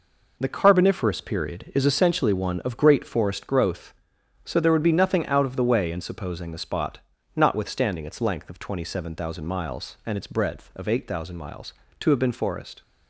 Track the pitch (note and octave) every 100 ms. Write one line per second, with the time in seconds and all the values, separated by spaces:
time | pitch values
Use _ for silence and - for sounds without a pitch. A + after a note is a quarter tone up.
0 | _ _ _ _ C3+ - G3+ F#3 F#3+ F#3
1 | A2 - - G2+ D#2 E2+ - C#3 C3+ -
2 | F3+ - A#2+ F#2+ F#2 F2+ B2+ A#2 D3+ C#3+
3 | - A#2+ G2+ F#2+ - C3 G2+ F2 - _
4 | _ _ _ _ - F3 D#3+ D#3+ D#3+ D#3+
5 | F#3+ F3+ - C#3 C3+ B2+ B2 A#2 E2+ F2
6 | - F#2+ F#2 F2 E2+ E2 - F2+ D#2 -
7 | _ _ _ - D#3 G#2+ G2+ - A#2 E2+
8 | D2+ - A2+ E2 - E2+ - F#2 E2 F#2+
9 | E2 D#2+ E2 D#2+ D#2 F#2 D#2+ C2 - -
10 | - G2+ - A2 F#2+ - - - F#2 B2
11 | - F2 E2 F2 D2+ - - _ _ _
12 | - C3+ B2+ A#2 G#2+ F2+ - - _ _